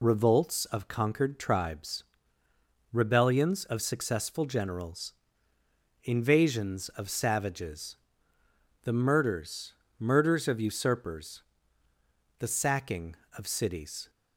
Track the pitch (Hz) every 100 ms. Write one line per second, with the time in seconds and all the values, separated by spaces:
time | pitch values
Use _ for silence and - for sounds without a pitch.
0 | 117 107 117 120 175 - - 110 - -
1 | 107 110 139 143 - 101 85 78 - -
2 | - _ _ _ _ _ _ _ _ 117
3 | 110 120 123 127 156 196 - 113 - 120
4 | - 110 - - 143 127 95 90 87 85
5 | - _ _ _ _ _ _ _ _ _
6 | - 120 117 151 165 117 101 95 - -
7 | 98 - 123 107 98 87 85 73 - -
8 | _ _ _ _ _ _ _ _ - 117
9 | 127 151 131 87 76 - - _ _ _
10 | 110 139 156 165 135 113 107 - 131 123
11 | 92 80 78 - _ _ _ _ _ _
12 | _ _ _ _ 117 - 147 139 131 90
13 | 82 82 _ - 101 - 104 87 76 -
14 | - _ _